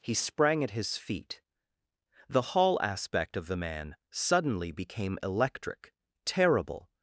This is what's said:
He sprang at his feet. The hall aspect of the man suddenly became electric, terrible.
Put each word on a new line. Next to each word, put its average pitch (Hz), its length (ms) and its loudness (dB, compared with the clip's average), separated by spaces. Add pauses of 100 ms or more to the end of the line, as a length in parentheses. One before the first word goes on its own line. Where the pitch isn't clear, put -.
He 120 120 -4
sprang 151 500 2
at 120 80 -2
his 107 260 -4
feet. - 440 -8 (840)
The 127 140 2
hall 185 400 4
aspect 95 560 -2
of 85 100 -6
the 92 80 0
man 80 420 -4 (160)
suddenly 120 600 0
became 95 500 -4
electric, - 720 -4 (340)
terrible. 123 640 2 (140)